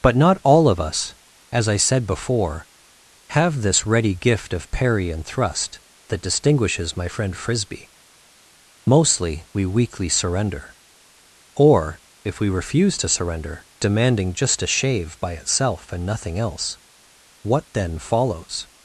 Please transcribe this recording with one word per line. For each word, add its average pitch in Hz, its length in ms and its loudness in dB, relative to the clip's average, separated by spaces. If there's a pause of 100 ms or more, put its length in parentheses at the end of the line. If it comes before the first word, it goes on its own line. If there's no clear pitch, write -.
But 123 140 4
not 175 280 4
all 151 240 6
of 92 120 2
us, - 360 -6 (360)
as 120 160 0
I 107 100 2
said 127 300 0
before, 95 600 -2 (640)
have 156 300 0
this 98 240 2
ready 107 300 2
gift 113 380 0
of 87 180 -8
parry 107 400 0
and 80 140 -8
thrust - 540 -4 (280)
that 98 160 -6
distinguishes 98 720 0
my 87 100 -4
friend 92 300 -4
Frisbee. - 540 -6 (960)
Mostly 90 680 2
we 98 120 0
weakly 98 440 -2
surrender. 90 680 -2 (800)
Or 110 440 4 (240)
if - 160 -6
we 104 100 2
refuse 143 480 0
to - 100 -4
surrender, 80 580 -6 (140)
demanding 104 540 2
just - 280 -2
a 90 60 -4
shave 107 520 -2
by 90 140 -6
itself - 600 -4
and 90 120 -6
nothing 90 320 -6
else, 104 400 -6 (640)
what 123 320 0
then 85 240 -2
follows? - 720 -4 (160)